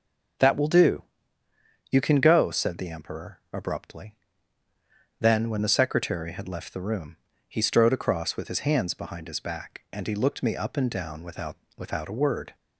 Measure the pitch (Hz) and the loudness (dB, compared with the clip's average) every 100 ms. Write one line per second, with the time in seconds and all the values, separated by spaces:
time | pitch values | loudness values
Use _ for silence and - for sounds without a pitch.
0 | _ _ _ _ 135 - 147 175 156 80 | _ _ _ _ 2 4 4 6 6 2
1 | _ _ _ _ _ _ _ _ _ 135 | _ _ _ _ _ _ _ _ _ 0
2 | - 147 151 165 92 - 101 87 90 80 | 4 6 6 6 4 2 0 -2 -6 -8
3 | - 80 92 - _ 101 92 78 - 80 | -8 -10 -10 -14 _ -6 -4 -6 -8 -14
4 | 101 _ _ _ _ _ _ _ _ _ | -14 _ _ _ _ _ _ _ _ _
5 | _ _ 113 110 113 107 107 - 127 123 | _ _ 4 4 2 0 2 2 2 0
6 | - 87 82 85 92 87 - 92 95 104 | -2 -4 -4 -8 -6 -8 -8 -6 -4 -4
7 | 78 - _ _ _ 113 107 120 117 127 | -6 -16 _ _ _ -2 2 4 4 2
8 | - 87 85 - 92 92 147 151 90 - | 0 -2 -2 -6 -6 -4 0 0 -2 -6
9 | - 87 78 80 85 82 - - _ 104 | -8 -10 -8 -8 -6 -8 -10 -20 _ -6
10 | 101 104 131 - 120 73 98 - 127 101 | -4 0 0 0 -2 -2 -4 -2 -2 -2
11 | 80 78 85 - 78 - _ - 90 82 | -6 -8 -10 -8 -8 -10 _ -14 -6 -6
12 | 80 113 147 90 73 _ _ | -4 -2 -2 -2 -8 _ _